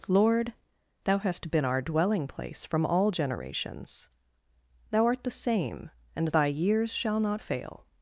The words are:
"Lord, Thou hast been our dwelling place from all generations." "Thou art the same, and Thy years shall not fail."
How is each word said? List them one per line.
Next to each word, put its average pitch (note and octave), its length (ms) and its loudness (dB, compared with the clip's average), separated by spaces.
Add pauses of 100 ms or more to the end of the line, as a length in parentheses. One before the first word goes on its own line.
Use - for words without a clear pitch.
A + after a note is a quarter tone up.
"Lord, A3+ 460 4 (500)
Thou G3 160 2
hast F3+ 320 0
been D3+ 140 2
our C3 160 2
dwelling D#3+ 460 0
place - 380 -8
from D#3+ 220 2
all F#3+ 240 2
generations." - 960 -6 (800)
"Thou A3 160 4
art B3 180 0
the B3+ 80 -2
same, D#3+ 600 -2 (240)
and D#3+ 140 0
Thy D3+ 180 4
years G3+ 440 0
shall G#3+ 300 -2
not G#3 220 -2
fail." - 480 -8 (140)